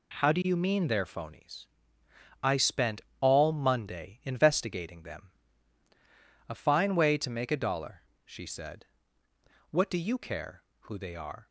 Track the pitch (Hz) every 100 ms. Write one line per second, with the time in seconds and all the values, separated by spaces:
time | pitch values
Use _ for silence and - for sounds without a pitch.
0 | _ - 147 160 180 175 185 202 160 107
1 | 92 - 78 78 - - - _ _ _
2 | _ - - - 135 139 - - 120 107
3 | _ _ 131 139 156 156 131 123 101 87
4 | 80 107 - 127 156 - 113 95 82 85
5 | 80 78 95 _ _ _ _ _ _ _
6 | _ _ _ _ - 117 - 147 196 180
7 | 151 147 127 117 123 147 117 87 78 104
8 | _ _ _ - 90 - 78 80 - _
9 | _ _ _ _ _ _ _ 156 190 175
10 | 170 247 - 82 78 - _ _ - 104
11 | 92 85 78 80 -